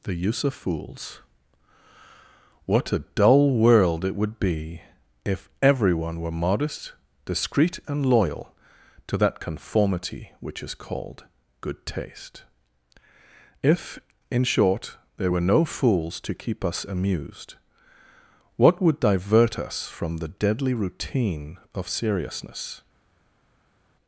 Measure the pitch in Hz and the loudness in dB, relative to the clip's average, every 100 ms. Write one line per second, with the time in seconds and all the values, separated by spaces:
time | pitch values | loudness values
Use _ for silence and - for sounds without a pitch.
0 | - 87 92 120 143 - - 80 76 127 | -4 -2 -2 0 -4 -2 -4 -4 -6 -14
1 | - - _ _ _ _ _ _ _ - | -16 -18 _ _ _ _ _ _ _ -20
2 | - - _ _ _ _ - 107 - 87 | -20 -20 _ _ _ _ 0 0 2 -4
3 | - - 104 139 143 123 117 113 90 82 | -2 4 6 6 4 4 6 6 6 2
4 | 95 95 107 110 98 80 78 85 - _ | -2 -2 -4 0 -2 -2 -6 -12 -16 _
5 | _ _ 104 95 _ _ 139 135 101 82 | _ _ -6 -6 _ _ 2 4 2 2
6 | 82 82 82 82 87 107 147 - - - | -2 -4 -4 -2 0 0 -2 -8 -16 -20
7 | _ _ - 90 - - 175 - - 147 | _ _ -6 -6 -2 0 0 0 -6 -2
8 | 135 120 85 76 - _ _ _ _ - | 2 4 2 -2 -12 _ _ _ _ -20
9 | - 95 104 - - 78 - 110 101 90 | -8 0 0 0 -8 -8 -2 2 2 0
10 | - - 113 _ 76 - - - - - | -4 -10 -14 _ -12 -10 -12 -14 -10 -10
11 | 50 - - _ _ _ 73 73 - - | -10 -14 -20 _ _ _ -8 -8 -8 -8
12 | 67 - - - _ _ _ _ _ _ | -8 -14 -20 -20 _ _ _ _ _ _
13 | _ _ _ - _ _ 135 175 - - | _ _ _ -20 _ _ 2 2 -2 -16
14 | _ _ _ 123 127 - 98 92 - - | _ _ _ -2 0 4 2 2 -6 -18
15 | _ - 92 87 87 117 165 - 127 92 | _ -4 0 2 4 4 2 0 2 2
16 | 80 - - 90 - 110 90 - 95 92 | -2 -8 -8 -6 -6 -4 -4 -6 -6 -2
17 | 98 87 - - - - _ _ _ _ | 0 -2 -4 -14 -20 -20 _ _ _ _
18 | _ _ _ _ _ - 127 180 175 - | _ _ _ _ _ 4 4 6 0 2
19 | 113 95 98 110 117 - - - - - | 2 0 4 4 4 -2 -10 -10 -12 -8
20 | 82 82 80 - 104 110 135 123 95 _ | -6 -4 -8 -2 -2 0 -2 -2 -4 _
21 | - 135 113 78 73 85 _ - - - | -6 -2 -2 -4 -8 -14 _ -10 -8 -4
22 | 113 98 69 - - - - - _ _ | -2 -2 -4 -8 -12 -14 -14 -16 _ _
23 | _ _ _ _ _ _ _ _ _ _ | _ _ _ _ _ _ _ _ _ _